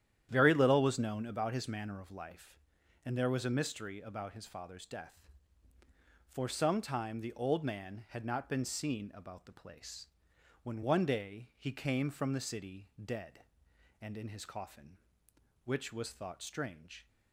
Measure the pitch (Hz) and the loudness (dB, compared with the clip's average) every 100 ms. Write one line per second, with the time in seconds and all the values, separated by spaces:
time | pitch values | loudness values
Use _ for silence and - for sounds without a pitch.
0 | _ _ _ 127 143 156 131 139 135 127 | _ _ _ 8 8 10 8 10 6 2
1 | 110 107 117 107 110 127 117 107 104 98 | 0 -2 -4 -2 0 -2 -4 -4 -4 -8
2 | 92 98 82 85 - - _ _ _ _ | -10 -10 -10 -12 -20 -20 _ _ _ _
3 | 127 123 127 127 123 127 151 - 107 98 | -2 2 4 4 2 2 0 -4 -10 -10
4 | 101 104 101 101 - 95 87 92 - 107 | -8 -8 -8 -8 -12 -10 -10 -12 -10 -10
5 | 82 - - - _ _ - - - _ | -10 -18 -20 -20 _ _ -20 -20 -20 _
6 | _ - _ - 127 - 156 208 202 127 | _ -20 _ -4 -2 2 2 2 0 -4
7 | 110 113 113 113 127 160 143 104 95 104 | -2 -4 -6 -2 2 2 2 -4 -8 -12
8 | - 123 113 123 - 135 123 - 151 117 | -10 -6 -2 -2 0 -2 0 -2 -2 -2
9 | 101 - 92 90 - - - 78 - - | -4 -10 -14 -14 -16 -18 -18 -14 -14 -14
10 | - _ _ _ - - 120 113 113 170 | -16 _ _ _ -20 -10 -6 -2 4 4
11 | 165 117 98 104 120 _ 139 131 143 131 | 6 2 -2 -12 -16 _ -6 -2 0 2
12 | 143 - 135 135 - 113 95 95 98 - | 2 0 0 0 -2 -6 -8 -12 -16 -14
13 | 104 117 85 - - _ _ _ - _ | -4 -4 -6 -16 -20 _ _ _ -20 _
14 | 107 107 107 101 - 107 95 - 71 90 | -8 -8 -8 -8 -8 -8 -8 -12 -20 -20
15 | _ _ _ _ _ _ - 139 - 113 | _ _ _ _ _ _ -4 -2 -2 -6
16 | 117 - 95 85 - - 131 78 85 - | -6 -6 -10 -8 -8 -6 -6 -8 -18 -20
17 | - _ _ | -20 _ _